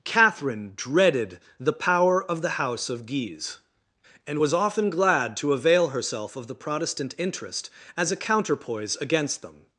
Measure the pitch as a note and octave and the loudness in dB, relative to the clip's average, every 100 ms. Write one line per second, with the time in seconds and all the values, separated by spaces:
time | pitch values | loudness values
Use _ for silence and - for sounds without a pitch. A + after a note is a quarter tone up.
0 | - A3+ A3 - C#3 G#2+ G2+ G2 B2+ D#3 | 0 6 6 4 -4 -4 -10 -10 0 4
1 | F#3+ C#3 G#2 A2 _ _ C3 D3 F3+ F3+ | 6 4 -4 -8 _ _ -2 0 0 4
2 | F3+ F#3 F#3+ E3 D#3+ - C#3 A#2 - A#2+ | 4 4 0 -4 -2 -2 -4 -4 -6 -6
3 | A2+ C#3 A2 D#2 - - _ _ _ _ | -4 -4 -4 -8 -12 -14 _ _ _ _
4 | _ _ - D3 D3+ E3+ G#3 G#3 G#3 E3 | _ _ -8 0 2 4 2 0 0 2
5 | F#3+ D#3 A#2 G#2+ D3 C#3 D3+ F3 E3 C3 | 4 4 0 -2 0 2 4 4 4 -2
6 | - A#2 G#2+ C3+ A#2 B2 D#3 D3+ D#3+ - | -4 -6 -8 -10 -12 -10 -6 -4 -4 -4
7 | C3+ - F#3 - G2 - - - - - | -6 -4 -6 -6 -8 -10 -12 -20 -12 -4
8 | F3 F#3+ - A3 F#3 C#3 - A2 G#2+ - | -2 -2 0 0 2 -2 -2 -6 -4 -6
9 | C#3 D#3+ D3 - F2 D2+ _ | 0 0 0 -6 -10 -20 _